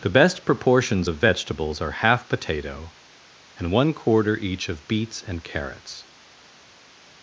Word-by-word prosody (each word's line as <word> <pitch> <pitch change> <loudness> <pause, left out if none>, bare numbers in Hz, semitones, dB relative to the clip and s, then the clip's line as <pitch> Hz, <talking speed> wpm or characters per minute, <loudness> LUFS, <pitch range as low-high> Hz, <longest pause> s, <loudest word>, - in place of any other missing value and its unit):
The - - -1
best 180 0 +5
proportions 125 - +2
of 85 -3 -2
vegetables 75 0 0
are - - -5
half - - +3
potato 75 +1 -6 0.6
and 85 0 -5
one 135 +8 +4
quarter 110 -6 +2
each 95 -3 -5
of 75 -7 -9
beets 110 0 -3
and 85 -5 -9
carrots. - - -10
100 Hz, 135 wpm, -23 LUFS, 80-115 Hz, 0.6 s, best